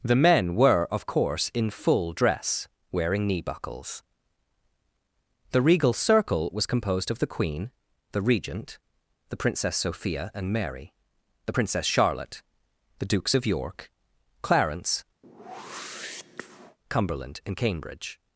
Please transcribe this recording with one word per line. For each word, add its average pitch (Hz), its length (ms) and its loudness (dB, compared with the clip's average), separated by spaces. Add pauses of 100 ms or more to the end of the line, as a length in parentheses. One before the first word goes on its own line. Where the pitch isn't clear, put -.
The 120 120 4
men 127 400 4
were, 104 340 6
of - 160 -4
course, 80 480 -2
in 110 160 0
full 104 460 0
dress, - 560 0 (200)
wearing 92 380 0
knee 92 140 2
buckles. - 600 -10 (1500)
The 127 100 4
regal 147 300 6
circle 110 640 2
was 101 140 -2
composed 98 440 0
of 117 80 -4
the 147 80 2
Queen, 87 440 -4 (420)
the 101 80 0
Regent, 101 580 -2 (500)
the - 80 -6
Princess - 380 -2
Sophia 85 580 -4
and 98 200 -4
Mary, 71 400 -4 (540)
the 104 60 -4
Princess 98 360 0
Charlotte, 78 560 0 (560)
the 101 80 -4
Dukes 98 280 0
of 131 120 2
York, 80 440 -2 (520)
Clarence, 87 640 0 (1800)
Cumberland, 78 580 -2
and 101 100 -4
Cambridge. - 640 -4 (180)